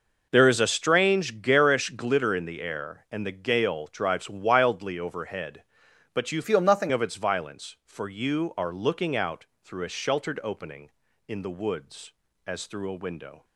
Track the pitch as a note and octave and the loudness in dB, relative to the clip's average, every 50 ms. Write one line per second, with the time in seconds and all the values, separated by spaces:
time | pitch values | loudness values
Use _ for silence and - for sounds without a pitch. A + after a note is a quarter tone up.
0 | _ _ _ _ _ _ - B2 C3 C3 A#2+ A2 A2 - - - - D#3 D#3+ F3+ | _ _ _ _ _ _ 6 8 8 8 8 6 2 2 2 -2 2 4 4 6
1 | F#3+ G3 G3 G3 F3 C3 A2+ A2 G2 B2 C3+ C#3+ D3 D3 C#3 B2+ - - C3+ G#2+ | 6 4 2 2 0 -4 -10 -6 2 4 6 6 6 6 4 2 0 -6 -8 -6
2 | A#2 A#2+ C3+ C#3+ B2+ A2 G2 F2+ F2 E2+ E2+ D2 E2+ E2+ D#2 D2+ D2 D2+ E2 - | -2 0 2 2 2 2 0 0 -2 -6 -8 -8 -8 -8 -6 -8 -8 -10 -14 -18
3 | _ _ - G#2+ G#2 G2 F#2+ F#2+ F#2 B2 A#2+ A#2+ A2+ G2+ E2+ D#2 D#2 - - - | _ _ -8 -6 -6 -6 -8 -6 -2 0 2 4 4 2 0 -4 -8 -12 -6 -2
4 | G#2 F#2+ F#2 F2+ - - G2+ G2 G2 A2 A#2+ B2+ B2+ B2 A2+ F2 G2+ G2 F2+ E2+ | 0 0 0 -2 -4 -10 -12 -2 2 4 6 6 6 4 2 0 -6 -8 -6 -4
5 | E2+ F2 D#2+ F2 D#2+ - G2 F#2+ E2 D2 D2+ D#2 _ _ _ _ _ _ _ _ | -6 -6 -6 -8 -10 -8 -8 -8 -8 -10 -12 -18 _ _ _ _ _ _ _ _
6 | _ _ _ B2+ B2 - D#3 D#3+ D3 - A3 F#3+ F3 G3 G3+ G3 G3+ E3+ C3+ A#2+ | _ _ _ -6 -4 -4 -6 -6 0 2 2 4 6 4 4 4 2 0 0 0
7 | A#2 G2 - G2+ G#2+ G2+ G2 F#2 D#2 D2 C#2 C#2+ - - - _ _ _ - - | 0 -4 -4 -2 0 0 0 0 -4 -8 -14 -16 -18 -18 -18 _ _ _ -10 -10
8 | G#2 G2+ F#2+ G2+ B2 C#3 D3 D3+ E3+ E3+ - - F2+ E2+ F2 F#2 G#2 C#3 E3+ - | -10 -8 -6 -6 -4 -2 -2 -2 -2 -4 -4 -4 -4 -4 -4 -2 -2 -2 -2 0
9 | F3+ E3 C#3 A2+ F#2+ E2+ D#2+ - - _ _ _ _ - G2+ F#2 F2 E2 - - | -4 -2 0 0 -2 -2 -4 -8 -14 _ _ _ _ -12 -8 -6 -6 -6 -6 -4
10 | - C3+ C3+ D3+ - E3 C#3+ - - A2 G2 _ F2+ D#2+ C#2+ C#2 D2 C#2+ _ _ | -2 -2 -2 0 -2 -6 -8 -6 -6 -6 -6 _ -10 -14 -14 -16 -18 _ _ _
11 | _ _ _ _ _ - A2+ G2+ F#2 G2 F2+ F2 G#2 G#2+ F#2 D#2 C#2+ _ - - | _ _ _ _ _ -10 -10 -8 -6 -8 -8 -4 -2 -2 -2 -4 -6 _ -18 -18
12 | - - _ _ _ _ _ _ _ - F2+ E2+ - - - G2+ G2 F#2+ F#2+ F2 | -18 -20 _ _ _ _ _ _ _ -10 -8 -8 -8 -10 -8 -8 -6 -6 -6 -6
13 | F#2+ F#2 E2+ D#2 D2+ C#2 D2 D#2+ _ _ _ | -6 -8 -8 -8 -12 -16 -18 -20 _ _ _